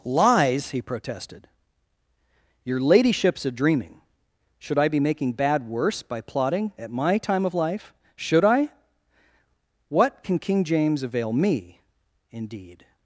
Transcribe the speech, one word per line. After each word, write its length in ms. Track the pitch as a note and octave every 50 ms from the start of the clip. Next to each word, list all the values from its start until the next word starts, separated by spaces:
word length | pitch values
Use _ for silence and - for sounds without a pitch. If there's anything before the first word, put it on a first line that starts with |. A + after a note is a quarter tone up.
| _
Lies!" 680 | B2+ B2+ D#3 F#3+ A#3+ B3 G3+ D3 C3 B2+ C#3 C#3 -
he 100 | - B2+
protested. 640 | - - B2+ A2 - - A#2 F2+ - - D#2+ E2+ - _ _ _ _ _ _ _ _ _ _ _ _ _ _ _ _ _ _ _ _ _ _ _ _
"Your 160 | B2+ B2+ C3
ladyship's 680 | C3 C#3+ F3 A3+ B3 B3+ A3+ - - F#3 - - -
a 60 | C#3
dreaming. 500 | B2 A#2 C3+ D#3 D#3+ C3 F#2+ - - - _ _ _ _ _ _ _ _ _ _ _ _
Should 180 | - - D3
I 100 | C#3+ D3
be 120 | D#3 D3+ D3
making 340 | C#3 D3+ D3+ - C#3+ B2+ A#2
bad 340 | - C#3 C#3+ D3+ D3 B2
worse 360 | A2 A2+ A#2 C#3 G3 - - -
by 180 | _ A#2+ A2+
plotting 520 | - - - C#3+ C3 C3+ D#3+ G3 G#3+ G#3 _
at 140 | - A#2 A2
my 260 | A#2 B2 C#3+ E3+ F#3+
time 280 | G#3+ - - G3 F#3 F#3+
of 80 | F#3 F3+
life? 400 | F3 D#3+ D#3+ F#3 G#3+ - - _ _ _ _ _
Should 300 | - - - D#3+ E3 F#3+
I? 240 | G#3 A#3 C#4 D4 D4 _ _ _ _ _ _ _ _ _ _ _ _ _ _ _ _ _ _ _ _ _ _ _ _
What 340 | C#3+ E3 A#3 C#4 - _ -
can 160 | - F#3 E3
King 240 | - - G3 G3 F#3
James 400 | D3+ E3 D#3 D3+ D#3 D3+ C#3 C3+
avail 300 | A#2+ A2+ A#2+ A#2 A2 A2+
me, 480 | C3 F3+ G#3 E3 A2 F2 E2+ - _ _ _ _ _ _ _ _ _ _ _
indeed?" 560 | - A#2 A2+ G#2 A2+ G2+ F#2+ F2 F2 E2 - _ _ _ _